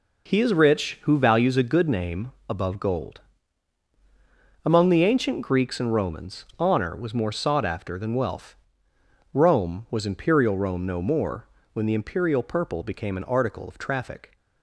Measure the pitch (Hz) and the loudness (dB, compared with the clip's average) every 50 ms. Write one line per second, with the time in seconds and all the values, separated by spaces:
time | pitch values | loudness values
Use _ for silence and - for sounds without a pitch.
0 | _ _ _ _ _ - 185 208 240 254 202 160 156 143 151 147 - - - _ | _ _ _ _ _ -2 0 2 2 2 4 6 6 6 6 4 0 -10 -10 _
1 | - - 147 147 127 117 113 113 120 131 127 131 127 117 139 170 175 156 117 92 | 0 0 2 4 4 4 4 4 4 4 2 2 0 2 2 2 2 2 0 -2
2 | 87 87 85 92 113 131 - _ _ - 113 92 95 92 95 101 - 101 90 82 | -2 -4 -4 -6 -8 -10 -12 _ _ -10 -4 -2 -2 -4 -4 -2 -2 -2 -2 -2
3 | 73 50 - - _ _ _ _ _ _ _ _ _ _ _ _ _ _ _ _ | -6 -10 -16 -20 _ _ _ _ _ _ _ _ _ _ _ _ _ _ _ _
4 | _ _ _ _ _ _ _ _ _ _ _ _ _ 156 165 170 175 185 175 165 | _ _ _ _ _ _ _ _ _ _ _ _ _ 4 4 6 6 6 6 4
5 | 165 202 254 254 - 285 - - 240 - 135 131 127 123 - - 127 117 113 110 | 4 4 2 2 0 -2 -4 -6 -2 0 0 0 0 0 -4 -4 -2 0 0 0
6 | 98 90 80 - - 95 - - - - - - 165 190 185 135 92 82 - 80 | 0 -2 -4 -8 -12 -14 -16 -18 -20 -20 -6 -2 0 2 2 2 0 -2 -6 -8
7 | 117 113 113 120 110 107 104 - - 147 147 147 110 90 82 - - - 90 92 | -10 -6 -4 -2 -2 -2 -4 -4 -4 -2 -2 0 -2 -2 -4 -6 -8 -10 -8 -6
8 | 107 110 117 127 127 95 - - - - - _ _ _ _ _ _ _ _ _ | -6 -4 -2 -2 -2 -4 -6 -8 -12 -20 -20 _ _ _ _ _ _ _ _ _
9 | _ _ _ _ _ _ - 135 156 180 165 113 92 85 85 98 117 _ - 110 | _ _ _ _ _ _ 0 4 4 4 4 4 0 -2 -6 -8 -8 _ -6 -4
10 | 98 104 95 - - 170 165 151 123 110 98 95 98 95 92 87 90 95 90 87 | -4 -4 -6 -4 0 2 2 4 4 2 0 0 -2 -2 -2 -4 -4 -4 -4 -4
11 | 90 107 156 151 107 76 - 113 - _ _ _ _ _ _ 113 107 107 110 107 | -2 -2 -2 -2 -2 -4 -6 -8 -14 _ _ _ _ _ _ -4 -2 0 -2 -2
12 | 104 - - 190 180 165 147 123 120 - - 170 175 - - 82 85 113 - - | -4 -6 -6 -4 -2 0 -2 -2 -4 -2 -4 -4 -4 -4 -6 -8 -6 -8 -8 -6
13 | 113 101 95 92 - - 123 131 123 107 - - - - - - - - 135 131 | -6 -6 -6 -6 -4 -2 0 0 0 -2 -4 -8 -14 -14 -14 -10 -6 -6 -6 -6
14 | 120 - - - - _ _ _ _ _ _ _ | -6 -10 -16 -16 -18 _ _ _ _ _ _ _